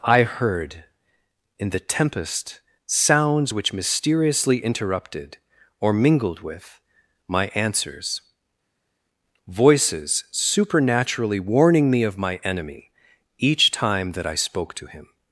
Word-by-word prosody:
I 120 +1 +6
heard 90 - -5 0.7
in 100 - -4
the 95 - -4
tempest 150 - -4 0.3
sounds 150 -3 +3
which 105 -1 -2
mysteriously 145 - +1
interrupted, 95 -10 -6 0.4
or 105 +1 +2
mingled 115 - +2
with, - - -14 0.5
my 95 +3 -2
answers, 105 0 -2 1.3
voices 115 - +3
supernaturally 125 - +1
warning 140 - +4
me 120 -2 +2
of 105 -3 -2
my 95 -1 -5
enemy, 90 -6 -7 0.5
each 145 +4 +5
time 95 -6 -2
that - - -7
I - - -5
spoke - - -3
to - - -11
him. - - -20
110 Hz, 110 wpm, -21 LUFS, 95-140 Hz, 1.3 s, I